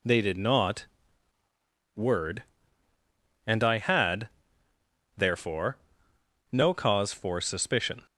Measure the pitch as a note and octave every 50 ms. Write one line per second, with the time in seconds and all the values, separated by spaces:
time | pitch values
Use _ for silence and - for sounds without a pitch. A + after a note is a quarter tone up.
0 | _ A#2 A#2+ A#2 G2+ G2+ F2+ F#2 G2+ A2+ C3+ B2+ G2 F#2 G#2+ - - _ _ _
1 | _ _ _ _ _ _ _ _ _ _ _ _ _ _ _ _ _ _ _ G#2+
2 | G#2+ C3 A#2 F2+ D#2+ D#2 F2+ A#2 - _ _ _ _ _ _ _ _ _ _ _
3 | _ _ _ _ _ _ _ _ _ A2 A2+ A2 A#2 A2+ A2+ A2 - - F#3+ E3+
4 | G#2+ F2 F2+ G2+ A2+ - _ _ _ _ _ _ _ _ _ _ _ _ _ _
5 | _ _ _ - G2+ F#2 F2 - - F2 D#2+ D#2 F2 B2 C#3 _ _ _ _ _
6 | _ _ _ _ _ _ _ _ _ _ - B2+ D3 F3 F3+ - - A#2+ G2+ G2+
7 | G2+ - - - - F#2+ F2 F2+ - - - F#2 - - C3 A#2+ - - - -
8 | - _ _